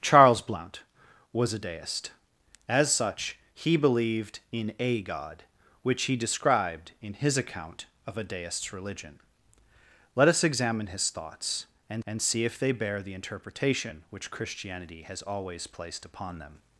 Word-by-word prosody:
Charles 135 Hz, -7 st, +11 dB
Blount -, -, -8 dB, 0.5 s
was 120 Hz, -1 st, +1 dB
a 110 Hz, -, -4 dB
Deist; 85 Hz, -6 st, -5 dB, 0.6 s
as -, -, +5 dB
such, -, -, +1 dB, 0.2 s
he 165 Hz, +2 st, +3 dB
believed 115 Hz, -7 st, +2 dB
in 110 Hz, -2 st, -4 dB
a 120 Hz, -3 st, +1 dB
God; 95 Hz, -, -9 dB, 0.4 s
which 130 Hz, 0 st, +1 dB
he 130 Hz, -, +2 dB
described 85 Hz, -8 st, +1 dB
in 105 Hz, -2 st, -10 dB
his 140 Hz, +6 st, +2 dB
account 90 Hz, -9 st, -6 dB, 0.2 s
of 115 Hz, -, -9 dB
a 110 Hz, -, -3 dB
Deist's 85 Hz, -1 st, -5 dB
religion. 95 Hz, -6 st, -10 dB, 1.0 s
Let 140 Hz, +6 st, +9 dB
us 170 Hz, +1 st, +5 dB
examine 120 Hz, -8 st, +2 dB
his 95 Hz, +1 st, +1 dB
thoughts, -, -, -4 dB, 0.2 s
and 110 Hz, +1 st, -6 dB
and 110 Hz, +1 st, -5 dB
see 115 Hz, +1 st, +3 dB
if 115 Hz, -, -3 dB
they 135 Hz, 0 st, +2 dB
bear 100 Hz, -4 st, -3 dB
the 100 Hz, 0 st, -11 dB
interpretation 100 Hz, -, -3 dB
which -, -, -10 dB
Christianity 90 Hz, -4 st, -8 dB
has 85 Hz, +1 st, -10 dB
always 95 Hz, -3 st, -7 dB
placed -, -, -10 dB
upon 90 Hz, -2 st, -11 dB
them. 75 Hz, 0 st, -17 dB
110 Hz, 150 wpm, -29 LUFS, 90-120 Hz, 1.0 s, Charles